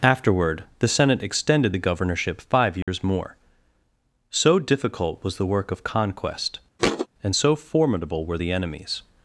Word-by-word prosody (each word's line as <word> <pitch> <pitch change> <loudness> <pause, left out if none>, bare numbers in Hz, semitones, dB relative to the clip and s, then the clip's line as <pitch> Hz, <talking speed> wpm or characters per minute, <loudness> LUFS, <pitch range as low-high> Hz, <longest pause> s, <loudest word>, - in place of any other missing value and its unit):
Afterward 95 -11 +3 0.2
the 120 - +3
Senate 135 +1 +4
extended 115 +1 +2
the 95 -2 -3
governorship 90 -1 -1
five 125 -8 +2
years 90 0 -5
more; 95 -2 -2 1.0
so 160 +4 +6
difficult 140 - -2
was 95 -2 -3
the 95 0 -2
work 100 -2 -1
of 95 0 -8
conquest, 105 -3 -3 0.6
and 95 -2 +1
so 145 +10 +5
formidable 125 - 0
were 85 0 -4
the 85 +1 -3
enemies. 90 -4 -4
95 Hz, 145 wpm, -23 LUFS, 90-130 Hz, 1.0 s, so